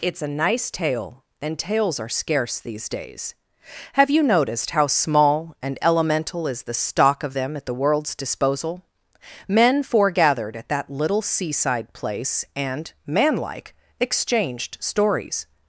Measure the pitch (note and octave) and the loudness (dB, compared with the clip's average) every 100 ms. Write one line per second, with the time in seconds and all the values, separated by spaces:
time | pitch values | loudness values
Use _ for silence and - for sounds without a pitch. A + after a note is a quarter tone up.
0 | F3 - D3 D3 E3 B3 - - E3 B2 | -4 -4 -6 0 0 0 -4 -2 -2 -2
1 | F2+ B2+ _ _ D3+ D#3 E3+ A3 G#3 C#3+ | -4 -12 _ _ -8 -6 -2 0 0 -2
2 | A2+ - - D3 A#2+ - - A2 - G#2+ | -6 -6 -2 -2 -2 -6 -8 -10 -8 -8
3 | C2+ B1+ - - _ _ - - - - | -8 -12 -12 -14 _ _ -20 -18 -4 2
4 | C#4 D4+ C#4+ F#3 A#2 A#2 - - D3 - | 4 4 6 4 4 -2 -2 2 2 2
5 | - D3+ D3 D3+ E3 - C#3 C3+ D#3+ E3 | 2 6 6 4 -4 -8 -6 2 4 4
6 | D#3+ D#3 D#3+ F3 D#3 A#2+ - A#2 - - | 2 0 -2 -4 -4 -4 -6 -6 -2 4
7 | C#3 C#3+ C#3 C3+ C3 D3+ - B2 C#3 D3+ | 4 4 -4 -2 -2 -4 -6 0 2 2
8 | D3 - C3+ - C3+ C#3 D#3+ F#3 _ _ | -2 -8 -8 0 0 0 -4 -6 _ _
9 | _ _ - - - G#3 A#3+ C#4+ C4+ A3+ | _ _ -20 -18 0 4 6 4 2 4
10 | G3 F3 D#3 B2+ G#2+ A2+ - C#3+ - C#3 | 4 6 4 4 -2 -8 -4 -4 -4 -2
11 | D#3 G#3 G3+ - E3+ D3 C#3+ B2 A2 - | 0 0 -2 -4 -4 -2 -2 -2 -4 -6
12 | A#2+ G#2 - - - C#3+ C#3 C3 E3 _ | -4 -4 -4 -6 -6 -6 -4 -6 -8 _
13 | - D#3+ D4 G#3+ F#2 - - _ _ _ | -2 0 2 0 -4 -8 -16 _ _ _
14 | B3+ - - A#3 D#3 B2 - - - - | -4 -2 0 0 0 -4 -10 -8 -6 0
15 | G#3 D3+ D#2 - - _ | 2 0 -4 -10 -10 _